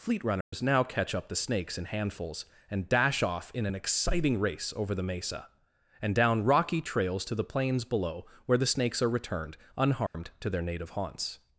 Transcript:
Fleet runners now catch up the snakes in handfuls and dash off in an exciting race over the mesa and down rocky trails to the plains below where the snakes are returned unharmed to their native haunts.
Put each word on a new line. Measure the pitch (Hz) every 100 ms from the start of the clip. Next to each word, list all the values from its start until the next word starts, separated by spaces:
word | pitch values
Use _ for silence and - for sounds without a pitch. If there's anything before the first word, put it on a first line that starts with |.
Fleet | - 220
runners | 113 95 - -
now | 127 135
catch | 127 - 92
up | 92 -
the |
snakes | 92 - 110 85 -
in |
handfuls | - 107 101 - 82 78 - - _
and | 101 90
dash | 123 135 135
off | 98 87 -
in | 123 104
an | 95
exciting | - - - 175 151 113
race | 101 76 - -
over | 101
the | 95
mesa | 92 90 - 85 - _ _ _ _ _
and | 104 104
down | 117 113 107
rocky | 147 165 165
trails | - 117 92 95 -
to | 110
the | -
plains | 139 131 127
below | 113 113 87 82 - - -
where | 123
the | 131
snakes | - 120 -
are | 117
returned | 120 - 85 76 - - -
unharmed | 135 131 110 82 85 -
to | 110
their | 90
native | 87 85 85
haunts. | - 90 - - - _